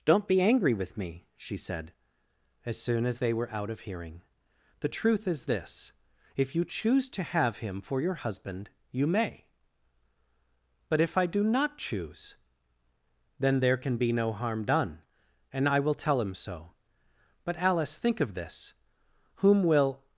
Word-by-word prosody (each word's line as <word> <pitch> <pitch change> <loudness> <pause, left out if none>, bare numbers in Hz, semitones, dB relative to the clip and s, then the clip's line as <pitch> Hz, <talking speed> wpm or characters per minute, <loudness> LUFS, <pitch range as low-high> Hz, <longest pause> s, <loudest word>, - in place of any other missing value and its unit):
Don't 200 +6 +5
be 190 0 +5
angry 195 - +5
with 95 -3 -5
me," 85 -4 -8
she - - -7
said, 80 -3 -6 0.7
as 115 -2 -3
soon 120 -1 +1
as 120 -1 -1
they 120 -2 +1
were 120 +1 -3
out 105 0 -4
of 115 - -8
hearing. 85 -4 -10 0.6
"The 145 - 0
truth 220 +4 +1
is 160 -7 -1
this; - - -3 0.5
if 135 +2 0
you 170 - +3
choose 255 +8 +1
to 195 - -4
have 160 -11 +1
him 100 -3 -6
for 130 +7 -2
your 185 +5 0
husband, 100 - -7 0.2
you 135 +3 +1
may." 205 +7 0 1.4
"But 155 +1 +3
if 165 +3 +1
I 185 - +5
do 205 +4 +1
not 285 +7 +2
choose." 85 -9 -6 1.0
"Then 135 0 +3
there 130 0 +5
can 125 -1 -2
be 120 -1 +2
no 115 -1 +1
harm 110 0 -3
done, 80 -5 +1 0.5
and 135 +1 +2
I 140 0 +4
will 150 +1 +2
tell 145 -5 +1
him 100 -4 -3
so. 85 -4 -8 0.7
But, 175 0 -3
Alice, 175 -3 +2
think 235 -1 +1
of - - 0
this. - - -6 0.6
Whom 200 -1 +6
will 135 -4 +4
135 Hz, 165 wpm, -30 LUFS, 110-175 Hz, 1.4 s, Whom